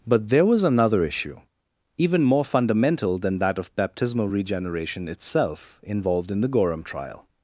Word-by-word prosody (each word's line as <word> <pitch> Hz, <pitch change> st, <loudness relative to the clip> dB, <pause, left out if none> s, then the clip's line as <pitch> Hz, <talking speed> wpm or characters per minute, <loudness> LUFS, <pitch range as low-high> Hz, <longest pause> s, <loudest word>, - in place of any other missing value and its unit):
But 115 Hz, -3 st, +2 dB
there 150 Hz, +8 st, +6 dB
was 225 Hz, -1 st, +4 dB
another 115 Hz, -, +4 dB
issue, 75 Hz, -, -5 dB, 0.5 s
even 175 Hz, 0 st, +2 dB
more 135 Hz, +2 st, +4 dB
fundamental 120 Hz, -, +1 dB
than 95 Hz, +1 st, -2 dB
that 95 Hz, 0 st, 0 dB
of 90 Hz, 0 st, -10 dB
Baptismal 110 Hz, +2 st, -2 dB
Regeneration 90 Hz, -4 st, -4 dB
itself, 85 Hz, -, -3 dB
involved 95 Hz, -2 st, -2 dB
in 100 Hz, -, -2 dB
the 125 Hz, -, +1 dB
Gorham 85 Hz, -11 st, 0 dB
trial. -, -, -11 dB
105 Hz, 155 wpm, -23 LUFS, 90-125 Hz, 0.5 s, there